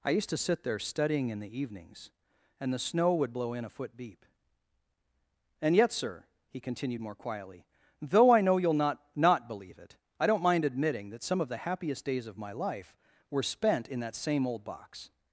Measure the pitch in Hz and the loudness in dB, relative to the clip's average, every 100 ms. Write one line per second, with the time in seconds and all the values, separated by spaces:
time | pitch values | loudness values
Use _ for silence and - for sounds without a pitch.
0 | - 175 - 160 - 170 127 107 - - | 0 0 0 -4 -2 -2 -2 -4 -4 -2
1 | 151 151 123 107 104 120 139 98 85 - | 0 0 -2 -4 -8 -8 -8 -8 -16 -20
2 | - _ _ _ _ _ 131 127 - 170 | -20 _ _ _ _ _ -4 -2 -2 2
3 | 175 175 131 120 120 120 117 - 123 113 | 2 2 -2 -2 -4 -6 -8 -8 -10 -10
4 | 120 92 _ _ _ _ _ _ _ _ | -14 -14 _ _ _ _ _ _ _ _
5 | _ _ _ _ _ _ 156 180 233 - | _ _ _ _ _ _ 4 6 4 0
6 | 117 85 _ _ _ 127 131 120 135 117 | -8 -8 _ _ _ -12 -8 -6 -6 -6
7 | 110 101 123 107 95 92 _ _ _ _ | -8 -10 -8 -8 -10 -18 _ _ _ _
8 | 143 185 247 233 190 185 175 151 147 127 | 2 6 8 8 6 4 4 2 0 -2
9 | _ 147 165 156 117 104 92 85 87 - | _ 4 4 4 0 -12 -12 -18 -20 -20
10 | _ _ 170 214 175 175 151 127 156 120 | _ _ 2 4 4 4 2 0 -2 -2
11 | 101 117 - 185 139 117 165 180 160 135 | -8 -10 -2 -2 0 -4 -6 -4 -4 -4
12 | - 131 113 98 104 107 190 113 90 _ | -4 -4 -6 -10 -10 -6 -6 -6 -12 _
13 | _ _ _ 139 127 - 220 147 110 127 | _ _ _ -2 -2 0 2 2 -2 -6
14 | 117 - - 147 127 117 104 78 - - | -6 -6 -2 0 0 -2 -8 -12 -14 -20
15 | - _ _ | -20 _ _